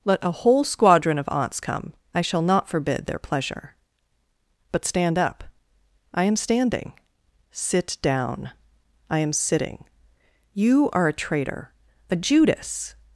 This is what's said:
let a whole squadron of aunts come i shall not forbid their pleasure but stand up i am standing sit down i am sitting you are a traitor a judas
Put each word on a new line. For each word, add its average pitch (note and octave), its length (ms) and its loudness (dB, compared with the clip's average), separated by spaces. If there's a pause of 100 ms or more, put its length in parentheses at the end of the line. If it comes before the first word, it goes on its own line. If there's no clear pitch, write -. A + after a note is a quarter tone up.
let F#3+ 200 2
a F3+ 80 0
whole B3+ 320 4
squadron E3 560 4
of C#3+ 100 -6
aunts C3+ 300 -2
come - 340 -8 (180)
i F3 100 0
shall E3+ 200 -2
not F3+ 260 2
forbid D3+ 380 -2
their - 140 -6
pleasure - 560 -8 (960)
but E3 120 -4
stand F3 360 0
up - 240 -4 (680)
i F3+ 120 -2
am G#3 120 2
standing - 640 -2 (520)
sit - 500 -4
down B2+ 500 -2 (600)
i D#3 80 0
am D3+ 120 0
sitting - 540 -4 (680)
you B3 380 2
are F3+ 160 2
a D3+ 60 0
traitor - 600 -6 (360)
a F#3 60 0
judas - 800 0 (200)